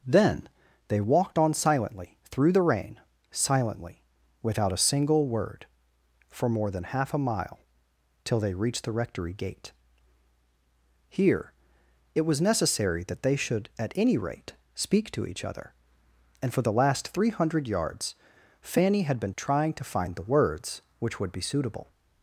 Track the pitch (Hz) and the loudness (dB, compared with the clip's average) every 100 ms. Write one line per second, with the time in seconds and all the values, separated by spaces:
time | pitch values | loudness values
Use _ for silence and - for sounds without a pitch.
0 | 127 170 214 - - _ _ _ _ 104 | 4 4 4 0 -8 _ _ _ _ 0
1 | 104 156 190 - 156 151 156 147 104 98 | 4 2 4 2 2 2 2 2 -2 -8
2 | 90 _ - - 151 190 170 107 113 - | -16 _ -10 2 4 6 4 2 -4 -16
3 | _ _ _ - - 135 117 80 85 - | _ _ _ -4 2 2 2 -6 -14 -16
4 | _ _ _ _ 113 104 98 92 - 143 | _ _ _ _ -2 0 0 2 0 2
5 | 143 156 143 113 - - - _ _ _ | 2 2 2 -2 -4 -10 -20 _ _ _
6 | _ _ _ - 123 113 104 90 87 131 | _ _ _ -4 -2 0 -2 -4 -6 -4
7 | 135 151 131 104 - - _ _ _ _ | -2 -2 -2 -2 -6 -12 _ _ _ _
8 | _ _ - 117 104 90 117 117 - 110 | _ _ -2 0 0 -2 -2 -4 -4 -4
9 | 117 - 85 101 95 - - _ _ _ | -4 -6 -8 -6 -10 -10 -20 _ _ _
10 | _ _ _ _ _ _ _ _ _ _ | _ _ _ _ _ _ _ _ _ _
11 | _ - 190 95 - _ _ _ _ _ | _ 2 4 4 -2 _ _ _ _ _
12 | _ 156 160 143 190 226 151 - 101 85 | _ -2 0 2 2 2 0 2 0 0
13 | 90 90 131 139 - 113 - - 107 - | -4 -2 0 0 0 -4 -4 -8 -4 0
14 | 240 156 87 - - - _ - - 202 | 2 2 -2 -8 -16 -20 _ -10 0 0
15 | 220 - 87 95 95 - - _ _ _ | 0 -6 -6 -6 -8 -8 -14 _ _ _
16 | _ _ _ _ 131 131 117 107 139 143 | _ _ _ _ -2 0 2 4 4 2
17 | - 180 226 - 160 160 127 95 80 - | -4 0 0 2 0 0 -2 -2 -2 -6
18 | - - _ _ _ _ - - 185 208 | -12 -12 _ _ _ _ -2 2 2 2
19 | 151 127 98 - - 143 156 151 135 101 | 0 -2 -4 -6 0 0 0 -4 -4 -2
20 | 90 87 92 147 101 76 - - _ _ | -2 -6 0 2 4 0 -10 -12 _ _
21 | 113 - 95 90 - 143 90 - - _ | -6 -4 -6 -4 -4 -2 -4 -8 -16 _
22 | _ _ | _ _